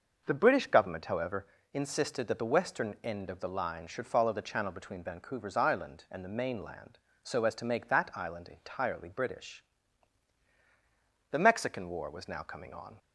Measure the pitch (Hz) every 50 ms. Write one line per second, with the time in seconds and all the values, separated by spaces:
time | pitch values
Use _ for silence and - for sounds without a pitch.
0 | _ _ _ _ _ - 151 135 190 240 269 269 - - - 117 104 92 82 82
1 | - - 101 85 85 90 98 98 - _ _ _ _ _ - 139 143 139 - -
2 | 143 - - - 123 - 110 - 117 113 135 175 185 - - - 120 104 101 -
3 | - 120 107 101 95 90 92 92 - 90 92 95 90 85 82 85 82 82 - -
4 | 117 - - 123 113 113 104 104 98 - - 117 104 98 85 95 - - 101 90
5 | 85 95 85 85 - - 135 120 101 101 - 120 127 156 139 98 82 69 69 -
6 | - _ - 95 92 92 104 117 127 131 123 101 82 73 - - - - - _
7 | _ _ _ _ _ - - 123 113 110 - - 120 117 120 110 - - 135 151
8 | 175 - - 107 90 85 85 85 87 - 76 - _ - - - 131 113 82 -
9 | - 90 104 - 131 117 - - - - - - _ _ _ _ _ _ _ _
10 | _ _ _ _ _ _ _ _ _ _ _ _ _ _ _ _ _ _ _ _
11 | _ _ _ _ _ _ - 143 185 226 226 - - 131 - - 92 87 87 85
12 | 76 71 73 90 - - 90 76 - - - 76 - - - 85 - - 104 -
13 | _ _